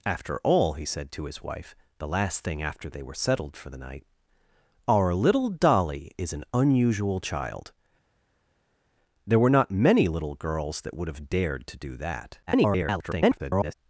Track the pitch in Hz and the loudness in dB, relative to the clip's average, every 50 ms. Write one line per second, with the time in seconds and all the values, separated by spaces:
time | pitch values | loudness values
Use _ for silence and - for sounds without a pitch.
0 | _ 107 87 - - - 71 - - 139 175 180 107 80 71 71 76 - - 76 | _ -4 -4 -4 -4 -6 -8 -2 0 2 4 4 2 0 -2 -4 -8 -6 -6 -8
1 | 71 69 - - 76 71 - - - 71 - - - - - _ _ _ _ _ | -8 -10 -10 -10 -10 -10 -10 -10 -10 -10 -10 -10 -12 -16 -20 _ _ _ _ _
2 | 76 76 82 95 101 92 - - - 90 80 76 78 73 - - - 73 67 71 | -6 -2 0 0 0 -2 -4 -6 -6 -6 -6 -4 -4 -6 -6 -8 -14 -12 -10 -10
3 | 67 65 - - - - 131 - 78 73 - - - - 65 65 65 65 67 - | -12 -12 -8 -6 -2 -2 -2 -2 -2 -10 -12 -14 -16 -14 -14 -12 -12 -12 -14 -14
4 | _ _ _ _ _ _ _ _ _ _ _ _ _ _ _ _ _ - 113 104 | _ _ _ _ _ _ _ _ _ _ _ _ _ _ _ _ _ 4 4 4
5 | 95 90 87 90 110 170 226 269 254 233 185 151 - 160 127 98 90 78 71 73 | 6 4 2 4 4 4 4 2 0 -2 0 2 4 4 6 4 2 0 -4 -8
6 | 76 - _ - 90 82 - 73 - _ - 123 135 143 135 123 120 120 110 98 | -10 -14 _ -8 -6 -6 -6 -10 -10 _ 0 2 4 4 4 4 4 2 2 0
7 | 104 101 95 95 - - - 71 65 57 52 50 - - _ _ _ _ _ _ | 0 -2 -2 -2 -4 -4 -6 -4 -4 -6 -8 -10 -14 -16 _ _ _ _ _ _
8 | _ _ _ _ _ _ _ _ _ _ _ _ _ _ _ _ _ _ _ _ | _ _ _ _ _ _ _ _ _ _ _ _ _ _ _ _ _ _ _ _
9 | _ _ _ _ _ 104 113 113 120 127 139 139 127 _ 98 95 113 165 226 240 | _ _ _ _ _ 4 4 6 6 6 6 4 4 _ 2 4 4 6 6 6
10 | - 82 80 80 78 73 73 - - 80 80 78 73 73 76 - - - - 73 | 4 2 2 -2 -4 -4 -6 -6 -4 -4 -2 -2 -4 -4 -6 -8 -10 -10 -8 -6
11 | 87 82 71 71 73 - - 92 92 78 69 64 - - - - - 69 64 64 | -6 -6 -6 -10 -6 -2 0 0 0 0 -2 -6 -8 -14 -16 -12 -12 -12 -10 -8
12 | 69 85 76 58 - - - - _ - - 269 - 208 196 185 165 - - 165 | -8 -8 -8 -8 -10 -16 -20 -18 _ 0 2 2 4 4 2 0 0 -2 -4 -4
13 | - - - - - 233 - _ - 69 92 98 - - - _ _ | -4 -6 -2 2 2 0 0 _ -4 -2 -2 -2 -2 -4 -8 _ _